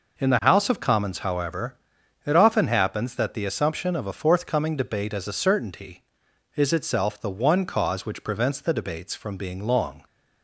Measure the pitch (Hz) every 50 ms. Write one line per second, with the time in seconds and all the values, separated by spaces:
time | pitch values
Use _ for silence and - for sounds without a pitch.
0 | _ _ _ _ 139 131 127 113 - 131 160 202 - - 202 - - - 117 104
1 | 104 98 90 - - 98 90 90 87 85 82 90 110 135 - _ _ _ _ _
2 | _ _ _ _ _ 147 147 165 202 226 - 233 170 104 117 107 95 95 - 107
3 | 113 110 - - 113 101 - 110 101 98 - - 147 156 160 - - 180 180 147
4 | 107 98 92 - - 151 170 170 - - - 151 151 160 156 135 123 - - 101
5 | 101 104 104 101 90 104 98 - - 190 208 196 123 101 87 - - - 90 -
6 | _ _ _ _ _ _ _ _ _ _ _ - 147 139 165 156 - - - 107
7 | 95 104 - - - 104 95 98 117 143 175 190 185 180 - 110 90 82 92 95
8 | - 110 101 - _ - 101 95 117 139 139 - _ - 196 123 95 - 85 82
9 | 87 - - - - 110 98 92 98 92 92 95 101 113 127 120 90 73 71 73
10 | - _ _ _ _ _ _ _